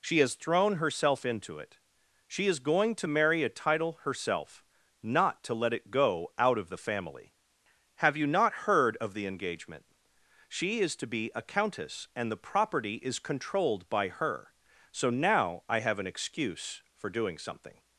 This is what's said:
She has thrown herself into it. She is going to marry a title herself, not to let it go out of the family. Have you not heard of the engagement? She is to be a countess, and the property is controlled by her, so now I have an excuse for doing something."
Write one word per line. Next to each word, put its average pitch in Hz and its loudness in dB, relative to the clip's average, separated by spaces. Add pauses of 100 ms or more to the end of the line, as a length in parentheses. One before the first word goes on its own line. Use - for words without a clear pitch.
She - 0
has 135 6
thrown 185 2
herself 147 0
into 107 -4
it. - -16 (500)
She 196 -2
is 175 2
going 185 2
to - -4
marry 156 4
a - 0
title 160 0
herself, 98 -4 (380)
not 147 0
to 120 -4
let 117 0
it 98 -8
go 98 2
out 123 4
of 92 -6
the 92 -8
family. 80 -6 (640)
Have 151 4
you 151 0
not 202 4
heard 139 4
of 104 -6
the 104 -4
engagement? 87 -6 (640)
She 208 -2
is 170 0
to 127 -6
be 110 -4
a 113 -4
countess, - -4
and 120 -2
the 107 -2
property 147 -2
is 127 -6
controlled 139 -2
by 101 0
her, 87 -6 (380)
so - 0
now 127 2
I 113 2
have 107 0
an 95 -4
excuse - -6 (100)
for - -8
doing 95 -2
something." - -12 (200)